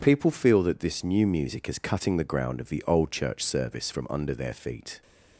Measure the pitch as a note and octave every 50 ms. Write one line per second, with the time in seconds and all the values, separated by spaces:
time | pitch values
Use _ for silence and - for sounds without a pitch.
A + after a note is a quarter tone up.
0 | - C#3+ C#3+ C#3+ - E3+ - - - B2 A2+ G2 F2 F2 D#2 - - E2+ - -
1 | - F2+ F#2 G#2 G#2+ G2+ F2+ D#2+ C#2+ B1 - - - - C#2 - - - G#2+ F#2
2 | - G2+ F#2 E2+ D#2 C2+ D2 C#2 B1+ B1 B1+ B1 A#1+ - D#2+ - - - E2+ E2
3 | D#2+ D2 - - D2 B1+ - - - - - C#2 B1+ A#1+ - A1+ - - - C#2+
4 | B1+ A#1 C#2 D2 D2 C#2 C2+ A#1 C2 B1 A#1 - - C#2 B1 A1+ - - - -
5 | _ _ _ _ _ _ _